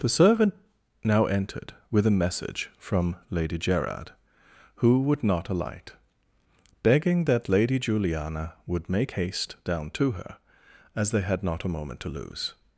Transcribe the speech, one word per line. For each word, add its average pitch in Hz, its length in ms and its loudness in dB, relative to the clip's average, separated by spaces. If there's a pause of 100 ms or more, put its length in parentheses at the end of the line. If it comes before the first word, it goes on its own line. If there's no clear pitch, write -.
The 117 80 0
servant 214 460 4 (480)
now 107 220 4
entered - 500 -4 (160)
with 104 160 4
a - 20 6
message - 720 0
from 87 380 -2 (120)
Lady 82 300 -2
Gerard, 80 540 -2 (640)
who 123 240 4
would 143 200 0
not 90 260 0
alight, - 460 -6 (880)
begging 160 440 4
that 123 220 0
Lady 117 300 4
Juliana 80 800 -2 (100)
would 87 240 -4
make 101 220 0
haste - 560 -6
down 78 340 -4
to 139 140 0
her, - 240 -12 (580)
as 107 160 -2
they 104 120 0
had 92 200 -2
not 82 220 -4
a 95 40 -2
moment 76 300 -6
to - 100 -10
lose. 58 460 -10 (240)